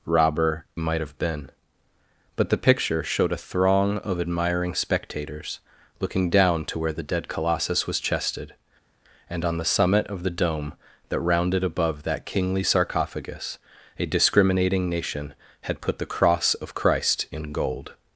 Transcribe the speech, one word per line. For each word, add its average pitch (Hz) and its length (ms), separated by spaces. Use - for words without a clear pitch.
Robber 80 600
might 80 240
have 76 200
been, 73 300
but - 160
the 110 80
picture 85 460
showed 87 280
a 85 100
throng 98 560
of 92 220
admiring 87 540
spectators - 840
looking 92 280
down 85 360
to - 140
where 80 140
the 78 120
dead 85 240
colossus 82 580
was 87 140
chested, - 540
and 87 140
on 85 120
the 80 80
summit 101 440
of 92 140
the 90 80
dome 80 440
that 76 120
rounded 87 440
above 82 380
that 78 240
kingly 95 360
sarcophagus, 78 960
a 90 80
discriminating 92 840
nation 78 420
had - 180
put - 180
the 82 80
cross - 500
of - 180
Christ - 580
in 76 200
gold. 69 420